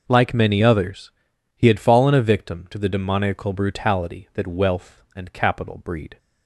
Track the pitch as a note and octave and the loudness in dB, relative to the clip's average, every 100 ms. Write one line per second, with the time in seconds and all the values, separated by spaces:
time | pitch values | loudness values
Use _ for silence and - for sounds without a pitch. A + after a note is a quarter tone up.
0 | - B2 B2 A#2 A2 G2+ A2+ G#2+ F2+ - | 2 2 2 2 2 4 4 4 0 -10
1 | - _ _ _ _ _ A#2+ G#2+ - A#2+ | -20 _ _ _ _ _ 2 4 4 4
2 | C#3 C#3+ A2 G#2 - E2+ F2+ G#2 G2 G2 | 4 2 2 0 -2 -14 -12 -6 -4 -4
3 | F#2+ G2 G2+ F#2+ G#2 F#2+ G2 - G#2+ F#2+ | -2 -2 -2 -4 -6 -4 -4 -2 -2 -2
4 | F2 F#2 G2+ - F#2 F2 F#2+ F2+ - _ | -4 -12 -12 -8 -8 -2 -2 -2 -8 _
5 | _ - F2+ - G#2 - F#2+ F2+ F2 E2 | _ -18 -16 -2 -2 -2 -12 -12 -10 -10
6 | - - _ _ | -12 -20 _ _